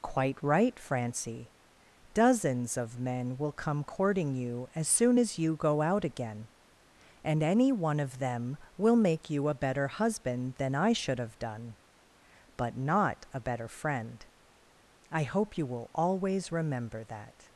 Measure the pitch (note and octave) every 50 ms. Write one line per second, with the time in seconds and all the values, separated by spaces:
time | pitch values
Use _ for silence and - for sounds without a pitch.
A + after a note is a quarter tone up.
0 | - - - C3+ C3 C3+ C#3 - - C#3+ D3 F3+ A#3 B3+ - - - - C#3+ B2
1 | A#2+ A#2 A#2+ - - A#2+ A2+ A#2+ A#2 - - _ _ _ _ _ - - _ _
2 | - - - G#3+ A3+ B3 B3+ G#3+ - D3 B2+ B2 B2 A#2 - B2+ A#2+ A2+ A#2+ A#2+
3 | B2+ B2+ B2+ B2+ B2 B2 B2+ B2+ D3 D3+ - - - D#3+ D3 D3 C#3+ - - -
4 | F#3+ G3 G3+ F#3 E3 C#3+ C3+ B2+ B2 A#2+ A#2+ A#2+ B2+ - - D#3+ D#3 - - -
5 | A#3 B3 B3 B3 A#3+ G#3 - - D#3+ D#3+ D#3+ D3+ - D3+ D3+ D3+ D3+ D#3+ F#3+ G#3
6 | F3+ D3+ - - B2 A2 G#2+ G#2+ A2+ - _ _ _ _ _ _ _ _ _ -
7 | - - - - - D#3 D#3 D#3 D#3 D#3 F#3+ A3+ B3+ C4+ C4+ G3+ E3 D#3 D3 D3+
8 | C#3+ C3 B2+ B2+ C3+ B2+ B2 A#2+ A#2+ B2 C#3 - - - - - G3 A3+ A#3+ A#3
9 | G#3+ F3 D#3+ D#3+ - - D3+ C#3+ C#3 D3 D3 C3 D3 C3+ C3 C#3+ C#3 C3+ - -
10 | G#3+ A#3 A3 - - B2+ B2 B2 B2+ C3 C3 - C#3 C3 C#3 C#3+ F3+ A3 A#3 -
11 | - - C3 B2 A#2+ A2 - _ A#2+ A2+ G#2+ A2 A#2 A#2 G#2+ _ _ _ _ _
12 | _ _ _ _ _ - - - - - - - B2 A#2 A2+ A#2+ C3 C#3+ E3+ G#3
13 | G3 C#3 - - - - - C3+ A#2 C3 A#2+ A#2 A2+ A2+ - - - D#3 C#3+ B2
14 | A2 A#2 A#2+ A2 - - _ _ _ _ _ _ _ _ _ _ _ _ _ _
15 | - _ D#3 D#3+ D3+ A#2+ - G3 G#3+ G#3 - - D3+ B2 B2 A#2 A#2 - - -
16 | E3 F3+ F#3+ F#3+ F#3+ F#3+ F#3+ G3 F3+ - E3 E3 D#3+ D#3 C3+ B2 A#2+ A2 - A2
17 | A2+ - A2+ G#2 G#2 - - - - - -